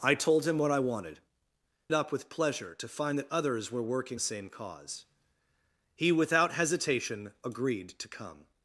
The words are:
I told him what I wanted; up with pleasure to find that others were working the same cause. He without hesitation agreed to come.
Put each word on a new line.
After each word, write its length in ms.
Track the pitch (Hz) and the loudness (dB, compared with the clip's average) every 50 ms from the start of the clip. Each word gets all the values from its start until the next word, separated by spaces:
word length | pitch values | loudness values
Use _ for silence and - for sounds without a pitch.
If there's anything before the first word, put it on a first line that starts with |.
| - | 4
I 120 | 131 143 | 4 4
told 320 | 143 - 165 160 156 143 | 4 4 4 4 6 4
him 100 | 165 160 | 2 2
what 140 | 151 147 147 | 2 2 2
I 80 | 143 139 | 4 2
wanted; 400 | 131 127 117 107 92 80 76 - _ _ _ _ _ _ _ _ _ _ _ _ _ - | 2 0 0 -4 -6 -8 -12 -14 _ _ _ _ _ _ _ _ _ _ _ _ _ 0
up 180 | 156 156 147 - | 0 0 0 0
with 180 | 151 131 - _ | -4 -6 -6 _
pleasure 460 | - - 160 147 127 - 104 90 82 | -4 -2 0 0 0 -4 -8 -12 -10
to 140 | - - 113 | -12 -12 -10
find 280 | - - 147 147 143 143 | -6 -4 -2 -2 -2 -2
that 120 | 135 - | -4 -2
others 400 | 160 165 151 143 123 113 104 - | -4 -2 0 0 0 0 -2 -4
were 120 | 120 123 | -4 -4
working 380 | 113 113 123 131 127 - 123 | -2 0 -2 -2 -2 -4 -6
the 60 | 113 | -4
same 280 | - - 113 104 101 | -4 -4 -4 -6 -8
cause. 580 | 95 - - 110 95 82 71 71 73 - - - _ _ _ _ _ _ _ _ _ _ _ _ _ _ _ _ _ _ | -12 -12 -12 -12 -12 -12 -14 -12 -14 -14 -14 -14 _ _ _ _ _ _ _ _ _ _ _ _ _ _ _ _ _ _
He 180 | - 160 175 | 0 4 4
without 420 | 170 160 160 151 165 165 170 170 - | 6 4 4 4 6 4 4 4 4
hesitation 800 | 156 170 147 175 160 - 151 131 117 - - 117 104 104 101 _ _ - | 2 2 2 2 0 2 0 0 0 0 -4 -6 -6 -8 -12 _ _ -8
agreed 460 | 123 110 117 127 135 117 98 90 90 - | -8 -4 -2 -2 -2 -2 -2 -6 -12 -14
to 100 | _ - | _ -14
come. 380 | - - - 110 90 76 73 76 _ _ _ | -14 -12 -12 -12 -14 -14 -16 -20 _ _ _